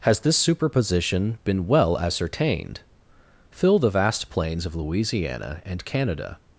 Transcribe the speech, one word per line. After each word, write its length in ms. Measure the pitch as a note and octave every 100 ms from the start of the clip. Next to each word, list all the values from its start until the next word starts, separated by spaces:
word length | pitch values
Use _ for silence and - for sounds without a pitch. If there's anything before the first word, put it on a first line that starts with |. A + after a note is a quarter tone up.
Has 200 | - A2
this 180 | D3+ E3
superposition 1000 | - E3 D#3 C3 G#2+ F2+ - F#2 G#2 A2+
been 220 | - G2 F2+
well 320 | D3 G2 F2
ascertained?) 800 | E2+ - E2+ - D3+ F2+ G1+ - - - _ - _ _ -
fill 280 | - F#3 G3+
the 120 | A#2+
vast 400 | F#2+ G2+ - -
plains 340 | - E2 E2
of 100 | E2+
Louisiana 840 | D#2+ D2+ F#2 A2 A2 D2+ B1 G#1 E2 F#2+
and 180 | F2+
Canada. 540 | - C3 C3 D#2 - F#2+ _